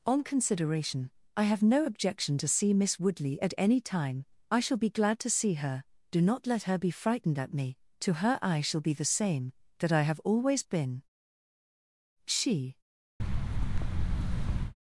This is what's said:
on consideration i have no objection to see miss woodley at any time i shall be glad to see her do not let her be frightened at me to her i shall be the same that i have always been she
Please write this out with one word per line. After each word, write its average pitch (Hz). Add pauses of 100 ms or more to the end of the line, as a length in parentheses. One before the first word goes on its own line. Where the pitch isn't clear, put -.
on 269
consideration 160 (260)
i 208
have 208
no 254
objection 185
to 156
see 202
miss 196
woodley 165
at 185
any 220
time 139 (240)
i 233
shall 247
be 214
glad 214
to 247
see 214
her 139 (260)
do 170
not 214
let 240
her 185
be 185
frightened 175
at 131
me 135 (220)
to 190
her 214
i 170
shall 151
be 156
the 147
same 143 (240)
that 165
i 156
have 151
always 247
been 135 (1200)
she 139 (2250)